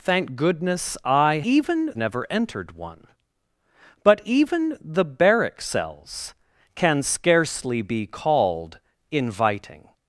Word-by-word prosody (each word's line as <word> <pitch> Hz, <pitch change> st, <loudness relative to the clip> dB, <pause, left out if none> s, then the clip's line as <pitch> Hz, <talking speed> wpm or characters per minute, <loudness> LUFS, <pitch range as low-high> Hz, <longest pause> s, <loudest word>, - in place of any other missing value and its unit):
Thank 180 Hz, -7 st, -1 dB
goodness 180 Hz, +4 st, -2 dB
I 150 Hz, +3 st, +3 dB
even 305 Hz, -, 0 dB
never 120 Hz, +3 st, -4 dB
entered 105 Hz, -, -4 dB
one; 85 Hz, -1 st, -15 dB, 1.0 s
but 210 Hz, 0 st, +6 dB
even 300 Hz, +5 st, 0 dB
the 185 Hz, +4 st, -1 dB
barrack 180 Hz, -, +2 dB
cells -, -, -7 dB, 0.4 s
can 155 Hz, -6 st, +2 dB
scarcely 140 Hz, -6 st, +1 dB
be 110 Hz, 0 st, -5 dB
called 85 Hz, -, -1 dB, 0.3 s
inviting." 110 Hz, -7 st, -3 dB
155 Hz, 100 wpm, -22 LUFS, -, 1.0 s, but